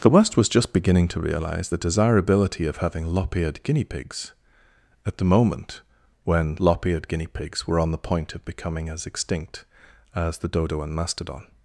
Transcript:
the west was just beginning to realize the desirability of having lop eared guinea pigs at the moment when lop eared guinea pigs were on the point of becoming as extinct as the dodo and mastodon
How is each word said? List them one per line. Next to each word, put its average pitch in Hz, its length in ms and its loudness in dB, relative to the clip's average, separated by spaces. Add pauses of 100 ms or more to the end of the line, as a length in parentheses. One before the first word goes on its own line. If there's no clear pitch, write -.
the 117 80 8
west 196 260 6
was 110 140 4
just - 240 0
beginning 90 360 4
to 82 100 -6
realize 80 500 -4
the 87 100 -2
desirability 98 880 2
of 73 120 -4
having 82 300 -4
lop 90 280 -2
eared 80 300 -2
guinea 147 180 0
pigs - 500 -10 (720)
at - 120 -6
the 95 80 -2
moment 101 560 2 (420)
when 82 340 0
lop 85 280 2
eared 85 240 -2
guinea 82 180 -4
pigs - 400 -10
were 82 140 2
on 82 120 0
the 80 120 -6
point 82 300 -2
of - 100 -14
becoming 80 460 -8
as 80 160 -10
extinct - 580 -8 (500)
as 85 240 -2
the 87 100 -6
dodo 80 340 -2
and 78 120 -6
mastodon 80 520 -6 (180)